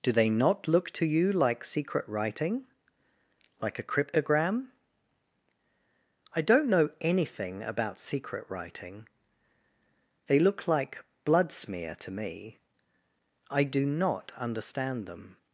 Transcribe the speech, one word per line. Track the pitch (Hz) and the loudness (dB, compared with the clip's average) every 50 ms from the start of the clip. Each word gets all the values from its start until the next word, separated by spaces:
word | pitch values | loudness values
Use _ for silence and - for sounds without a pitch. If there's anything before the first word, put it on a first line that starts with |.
| - | 0
"Do | 127 | 4
they | 113 113 110 110 | 4 4 4 4
not | 110 110 127 160 202 - - | 4 4 4 4 2 0 0
look | - 160 175 175 - | 2 2 2 2 0
to | - - 170 | -4 -2 0
you | 156 151 160 180 196 | 2 2 2 2 2
like | 196 180 139 120 120 - - | 4 4 2 2 2 -2 -6
secret | - - 156 143 - - 147 - | -4 -4 -4 -4 -2 -4 -4 -4
writing? | - 107 107 107 110 107 - 151 175 220 269 262 _ _ _ _ _ _ _ _ _ _ _ _ _ _ _ _ _ _ _ | -2 -2 -2 -2 -2 -2 -2 -2 -2 -2 -4 -6 _ _ _ _ _ _ _ _ _ _ _ _ _ _ _ _ _ _ _
Like | - 107 - - | -6 -4 -4 -6
a | |
cryptogram?" | 110 - - 143 143 - - 156 139 - 151 151 160 180 208 247 262 - _ _ _ _ _ _ _ _ _ _ _ _ _ _ _ _ _ _ _ _ _ _ _ _ _ _ _ _ _ _ _ - - | -6 -2 -2 -2 -2 0 0 -2 2 2 2 2 2 0 -2 -4 -6 -8 _ _ _ _ _ _ _ _ _ _ _ _ _ _ _ _ _ _ _ _ _ _ _ _ _ _ _ _ _ _ _ -4 -4
"I | 170 | -2
don't | 156 185 226 285 311 254 | 4 6 4 4 6 4
know | 202 175 156 151 - _ | 4 4 4 2 0 _
anything | - 165 180 190 160 - - - 101 90 92 98 | -2 0 2 2 0 -2 -4 -6 -6 -6 -6 -6
about | 110 113 104 113 110 104 92 - | -6 -4 -2 -2 -2 -2 -4 -10
secret | - - - 135 - - - 104 - - | -8 -6 -6 -6 -6 -6 -10 -10 -8 -8
writing. | 95 90 85 85 - - - 90 95 107 113 _ _ _ _ _ _ _ _ _ _ _ _ _ _ _ _ _ _ _ _ _ _ _ _ | -8 -8 -8 -10 -12 -12 -14 -12 -14 -16 -18 _ _ _ _ _ _ _ _ _ _ _ _ _ _ _ _ _ _ _ _ _ _ _ _
They | - 139 143 | 2 2 4
look | 170 196 196 - - - | 4 4 2 0 0 0
like | 160 147 135 - - - - _ _ _ _ | 0 0 0 -4 -10 -18 -20 _ _ _ _
blood | 151 156 175 185 160 | 2 4 4 4 2
smear | - - - 107 98 87 85 80 - | -4 -8 -8 -6 -6 -6 -6 -8 -8
to | _ - - | _ -10 -8
me. | 95 104 110 92 82 92 98 110 - _ _ _ _ _ _ _ _ _ _ _ _ _ _ _ _ _ _ - | -8 -6 -6 -6 -8 -10 -14 -16 -18 _ _ _ _ _ _ _ _ _ _ _ _ _ _ _ _ _ _ -2
I | 143 143 143 | 0 0 0
do | 139 131 139 139 | 2 2 0 0
not | 143 143 160 185 180 113 95 - - - - | 2 0 0 0 0 0 -2 -6 -14 -10 -6
understand | 123 120 113 110 - - - 139 131 135 127 120 101 | -6 -4 -4 -4 -6 -6 -6 -4 -4 -2 -4 -6 -6
them." | - 87 90 95 95 92 _ _ _ | -8 -12 -14 -16 -20 -20 _ _ _